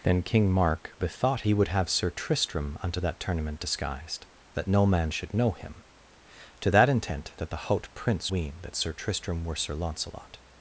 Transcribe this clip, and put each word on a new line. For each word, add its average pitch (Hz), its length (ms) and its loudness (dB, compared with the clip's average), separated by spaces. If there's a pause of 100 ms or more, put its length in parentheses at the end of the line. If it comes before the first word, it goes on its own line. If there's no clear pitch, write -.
Then 90 200 4
King 104 280 4
Mark 87 460 2
bethought 123 480 0
he 107 80 4
would 101 160 4
have 92 200 0
Sir - 220 0
Tristram - 720 -2
unto 87 180 -2
that 82 180 -2
tournament 78 400 -2
disguised - 680 -6 (260)
that - 140 -2
no 101 180 6
man 87 240 4
should - 240 -6
know 113 180 2
him, - 320 -12 (760)
to - 100 2
that 110 180 8
intent 95 480 -2
that - 140 -6
the - 180 -8
haut - 260 2
prince - 360 -2
ween 80 320 -2
that - 140 -10
Sir - 160 -4
Tristram 85 520 -4
were 82 120 -4
Sir - 180 -4
Launcelot. - 640 -6 (220)